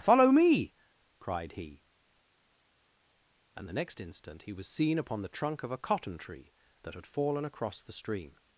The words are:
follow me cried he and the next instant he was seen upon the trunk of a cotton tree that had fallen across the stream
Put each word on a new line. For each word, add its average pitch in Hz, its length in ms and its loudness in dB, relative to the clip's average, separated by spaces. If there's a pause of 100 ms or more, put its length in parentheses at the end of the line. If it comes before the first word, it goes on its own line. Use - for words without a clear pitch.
follow 254 300 8
me 294 420 6 (460)
cried 85 320 -6
he 76 320 -12 (1700)
and 95 120 -12
the 87 60 -12
next 165 260 -6
instant 82 440 -14
he 107 100 -12
was 92 140 -12
seen 156 320 0
upon 107 240 -6
the 92 100 -12
trunk 151 300 -6
of 120 80 -8
a 127 60 -6
cotton 98 420 -4
tree - 320 -16 (320)
that - 100 -10
had 90 140 -16
fallen 143 360 -2
across 120 380 -8
the - 100 -18
stream 85 460 -8 (200)